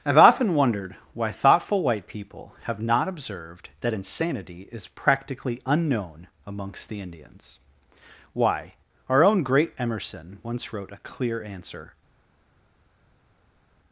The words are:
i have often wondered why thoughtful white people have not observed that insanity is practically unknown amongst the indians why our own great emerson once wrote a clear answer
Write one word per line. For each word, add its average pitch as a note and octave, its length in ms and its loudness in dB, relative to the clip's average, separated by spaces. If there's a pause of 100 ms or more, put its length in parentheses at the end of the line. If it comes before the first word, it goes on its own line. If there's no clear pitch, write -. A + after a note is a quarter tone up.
i D3 60 -2
have C#3 80 6
often G3+ 380 8
wondered G#2+ 400 0 (180)
why A2+ 180 -4
thoughtful E3+ 520 2
white A2+ 240 -2
people - 560 -12
have A2 180 -4
not A#2 260 2
observed F#2 640 -12 (120)
that A#2 120 0
insanity G2+ 760 -6
is A2+ 160 -12
practically C3 760 -2
unknown A#2 640 0 (220)
amongst G2 420 -8
the G#2 100 -8
indians E2+ 600 -14 (760)
why E2+ 400 0 (360)
our C3+ 160 6
own G3 180 4
great C#3 340 2
emerson G2 640 -6
once A#2 300 -8
wrote G2+ 220 -8
a G2 100 -18
clear A#2 400 -4
answer F2+ 520 -12 (2000)